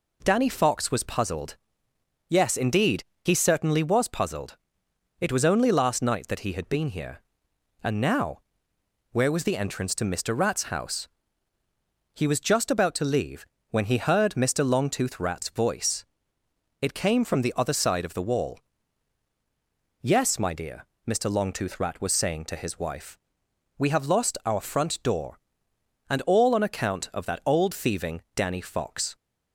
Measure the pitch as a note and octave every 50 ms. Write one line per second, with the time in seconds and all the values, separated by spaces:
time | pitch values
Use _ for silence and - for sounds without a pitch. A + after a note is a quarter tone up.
0 | _ _ _ _ - - F#3+ A#3 C4+ B3+ - - - D3+ - - - - - A#2
1 | - - - - A#2 - E2+ D2+ C#2+ - - _ _ _ _ _ _ _ _ _
2 | _ _ _ _ _ _ E3 F#3 F3 - - A2 B2+ B2+ A#2+ F#3+ A3 F3 G#2 E2+
3 | - _ _ _ _ - F3+ - - - E3 D3+ - D#3 D3+ D#3 D#3+ D3 G3 A#3+
4 | A#3+ - - - G2+ E2 D#2 D2 C2+ - - _ _ _ _ _ _ _ _ _
5 | _ _ _ _ F3 D#3+ B2+ B2+ C#3 D#3+ G3 A3+ B3 B3+ F#3+ D3+ B2+ B2+ A#2+ -
6 | B2 A#2+ A#2 F#2+ B1+ - G2+ - - G2 F2 F#2+ F#2 - - D3 D#3+ C#3+ F#2 F#2
7 | C#2 B1 B1+ - _ _ _ _ _ _ _ _ _ _ _ _ - A#2 G#2+ G#2
8 | A#2 D#3+ A#3+ D4 - D#2 - _ _ _ _ _ _ _ _ _ _ _ _ _
9 | _ _ - A#2 B2+ C#3+ D#3 E3+ D#3+ G#3 F3+ - G2+ G2 - - F#2+ F#2+ - -
10 | A#2 G2 F2+ - - - A2+ C3 F#3 G#3 - - - - - D2 A#1+ - - -
11 | - _ _ _ _ _ _ _ _ _ _ _ _ _ _ _ _ _ _ _
12 | _ _ _ - D#3 D3 D3 C#3 - - G3 A3+ - - C4+ G#3+ G3 E3+ - -
13 | D#3 C#3 C#3+ C#3+ F2 C2+ C2+ - - _ _ _ _ _ - A2 G#2 G#2 B2+ A2+
14 | - - E3 G#3 G#3+ G#3 - B2 B2 B2+ - - C#3+ B2+ B2+ C3 C#3+ C#3+ - -
15 | B2+ B2 - - F2+ F2 F2 - - - _ - A2+ A#2 D2 - - - - -
16 | - _ _ _ _ _ _ _ _ _ _ _ _ _ _ _ - C#3 - -
17 | - G3 A#3 B3 A#3 - - C#3+ A#2+ B2 - - B2+ - C#3+ - - B2 F#2 F2
18 | F2 E2+ - F#2 F2+ G#2+ B2 A2 D#2+ C2 A#1 - _ _ _ _ _ _ _ _
19 | _ _ _ _ _ _ _ _ _ _ _ _ _ _ _ _ _ _ _ _
20 | - A#2+ F3 B3+ C4 - - - G#2 F2+ E2 D#2+ E2 D2 B1 A#1+ - _ _ _
21 | _ - A2+ - - G#2+ G2+ G2+ G2+ F#2+ - - G2 F2+ - - F#2+ E2+ D#2+ -
22 | F#2+ F#2+ - - - F2+ E2 D#2 D#2 - - - - E2+ - - - D#2 C#2 D2
23 | - - - _ _ _ _ _ _ _ _ _ _ _ _ - C#3 C#3+ D3+ D#3
24 | C#3 C#3 F3 A3+ A#3+ - - - _ A2+ A2 G2 - - - C#3+ D3+ E3 - -
25 | _ B2 G2+ E2 C#2+ B1+ - _ _ _ _ _ _ _ _ _ _ _ _ _
26 | _ _ C3+ C3+ - - F#3 G#3+ A#3+ B3+ B3 A3 G#3+ G#3 - - - G#2 F#2+ F2+
27 | - - - G2+ F#2 - E2+ - _ C#3 D3 E3 F#3 G3 - - - B2+ G#2 F2
28 | - E2 D#2+ E2+ _ _ _ - G2+ F2+ F2+ F2+ - - - - D2 - _ -
29 | - - - _ _ _ _ _ _ _